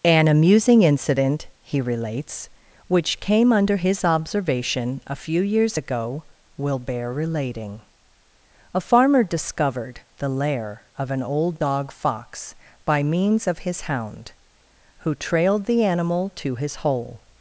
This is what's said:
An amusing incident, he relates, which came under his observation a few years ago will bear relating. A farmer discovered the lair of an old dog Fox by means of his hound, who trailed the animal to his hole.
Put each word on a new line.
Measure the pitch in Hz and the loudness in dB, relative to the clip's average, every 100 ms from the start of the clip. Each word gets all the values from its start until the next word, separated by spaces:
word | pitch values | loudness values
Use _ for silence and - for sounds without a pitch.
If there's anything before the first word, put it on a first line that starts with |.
An | 170 160 160 | 4 4 6
amusing | 151 165 214 226 233 | 6 6 6 6 6
incident, | 170 143 - 135 135 151 - _ | 6 4 2 2 2 -2 -8 _
he | - 143 | -4 -4
relates, | 123 117 113 117 - - - - _ _ _ | -2 -4 -4 -6 -8 -14 -16 -20 _ _ _
which | 180 165 - | 0 0 -6
came | - 214 240 | 0 4 4
under | 220 196 202 | 4 2 0
his | 180 190 | 0 0
observation | 175 160 160 208 175 127 120 131 120 135 | 0 0 0 -4 -2 -2 -2 -4 -4 -6
a | - | -8
few | 139 - 165 | -10 -2 -2
years | 202 220 220 | 0 2 0
ago | 160 - 120 113 139 - _ _ - | -2 -4 -4 -4 -8 -12 _ _ -6
will | 143 135 | -4 -4
bear | 123 123 120 | -4 -6 -4
relating. | 131 160 160 135 113 104 104 _ _ _ _ _ _ _ _ _ | -4 -4 -4 -4 -6 -10 -12 _ _ _ _ _ _ _ _ _
A | 190 | -6
farmer | - 240 269 277 | 2 4 6 4
discovered | 185 165 - - 143 123 117 120 _ _ | 2 -2 -6 -2 -2 -2 -10 -14 _ _
the | 139 | -4
lair | 135 147 131 107 104 _ - | -2 -2 -2 -6 -12 _ -8
of | 131 | -4
an | 135 | -4
old | 120 147 170 160 | -2 0 -2 -2
dog | 147 139 139 | -2 -2 -4
Fox | - 147 110 - - - - - _ | -4 -4 -4 -12 -16 -16 -20 -20 _
by | - 147 | -2 0
means | 143 170 196 220 - | 2 0 2 2 0
of | 170 | -4
his | 180 175 | -6 -6
hound, | - 131 110 113 113 - _ _ _ _ _ _ | -4 -4 -4 -12 -18 -20 _ _ _ _ _ _
who | 160 | -6
trailed | 143 - 165 180 208 | -4 -2 0 2 0
the | 202 233 | 0 2
animal | 208 175 170 175 190 | 2 0 0 -2 -4
to | - 143 120 | -6 -6 -4
his | 143 - | -6 -2
hole. | 151 127 117 117 _ _ | -2 -2 -4 -14 _ _